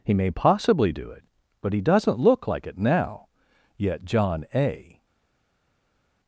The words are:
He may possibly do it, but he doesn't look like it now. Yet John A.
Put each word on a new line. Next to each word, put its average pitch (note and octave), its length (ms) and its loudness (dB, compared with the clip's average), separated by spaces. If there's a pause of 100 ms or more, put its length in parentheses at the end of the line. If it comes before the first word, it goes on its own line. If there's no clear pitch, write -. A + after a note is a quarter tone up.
He G#2+ 100 0
may F#2+ 180 0
possibly E3 600 2
do A#1+ 200 -10
it, - 140 -20 (360)
but G2+ 120 -4
he G#2 80 0
doesn't E3+ 380 2
look G#3+ 300 2
like D2+ 180 -4
it D2+ 120 -12
now. A2+ 500 -2 (500)
Yet F2+ 260 -2
John F#2 500 0
A. B2+ 460 -4 (1300)